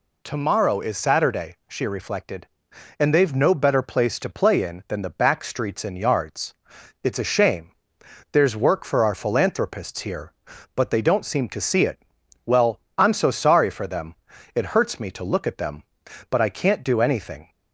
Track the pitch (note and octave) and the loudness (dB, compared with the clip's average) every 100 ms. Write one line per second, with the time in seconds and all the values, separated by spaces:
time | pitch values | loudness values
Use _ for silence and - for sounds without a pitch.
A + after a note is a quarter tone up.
0 | _ _ - D3 D3 G#3 F3 G2+ A2 G2+ | _ _ -8 -4 0 2 2 0 -4 -4
1 | - D3+ D3 G#2 E2 - _ - A#2+ G2 | 2 2 2 0 -8 -14 _ -6 -4 -6
2 | - G2 - F#2+ - _ _ - - _ | -6 -8 -8 -12 -12 _ _ -20 -20 _
3 | D3 D#3+ F#3 C3+ D3 E3+ C#3 C3+ B2+ C3+ | 2 4 2 4 2 4 4 2 0 0
4 | A#2+ - B2 - G3+ E3 F2+ F2 - G#2 | 0 -2 -10 0 2 2 -2 -8 -8 -6
5 | F#2 - B2+ D#3 - - G#2+ - G#2 F#2 | -6 0 2 2 -6 -6 -6 -6 -8 -2
6 | A2 G#2 D#2 - - _ _ - - _ | 0 0 -2 -10 -14 _ _ -20 -20 _
7 | C3 - G#2+ - G3+ F2+ E2 _ _ _ | -4 -4 -4 2 2 0 -10 _ _ _
8 | - - _ D3 C#3 G#2+ C3 F#3 - C3 | -20 -20 _ 2 2 2 0 0 -2 2
9 | A2 G2 A2 A#2 F#3+ - G#2 G#2 F2 - | 2 0 -2 2 0 0 -6 -6 -12 -10
10 | G#2+ E2+ D2+ _ - - - - B2+ A2+ | -8 -8 -12 _ -20 -20 -8 -2 0 2
11 | A2 G3+ - C#3+ A#2+ - - F#3+ G#2+ - | 2 0 0 -4 -4 -6 -2 0 0 -2
12 | _ _ _ _ - B2 A#2 G#2+ _ - | _ _ _ _ 0 2 2 -2 _ 0
13 | G3 G#3+ D3 - D3+ E3+ G#2+ - G2 F2+ | 0 2 -2 2 4 4 2 -4 -6 -6
14 | D#2+ - _ - - - F#2 A3 A#3 - | -8 -16 _ -20 -6 -4 0 0 0 -4
15 | F#2+ - F#2 F#3 - - E2 D2+ _ _ | -8 -8 -4 -2 -2 -4 -8 -8 _ _
16 | - - - B2 A2 - F#3 G#3+ C3 A#2 | -20 -20 -4 0 0 0 0 0 0 2
17 | B2 A#2+ - D2 D2+ _ _ | 2 0 -6 -14 -16 _ _